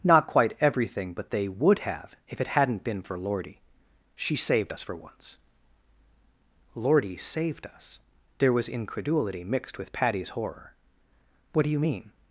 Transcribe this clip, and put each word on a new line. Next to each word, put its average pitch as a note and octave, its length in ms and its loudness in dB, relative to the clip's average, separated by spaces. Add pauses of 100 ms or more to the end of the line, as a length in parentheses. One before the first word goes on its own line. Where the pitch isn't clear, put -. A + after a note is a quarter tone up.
"Not E3 240 8
quite A#2+ 320 2
everything, A2 540 0
but F#2 160 -8
they G2+ 180 -2
would A#2 320 2
have - 360 -8 (120)
if - 140 -10
it C3 60 -2
hadn't B2+ 360 2
been G2+ 180 -4
for F#2 160 -8
Lordy. F#2 440 -4 (540)
She - 200 -4
saved A#2 380 0
us - 100 -10
for F#2 140 -8
once." - 420 -16 (1400)
"Lordy A#2 420 2
saved - 480 -6
us!" - 340 -16 (400)
There C3 140 6
was A#2+ 160 2
incredulity A2 760 -4
mixed A2 360 -4
with - 140 -10
Patty's G#2 360 0
horror. - 460 -8 (760)
"What D#3 100 2
do D3 60 0
you D3+ 100 0
mean?" C3 320 -2 (200)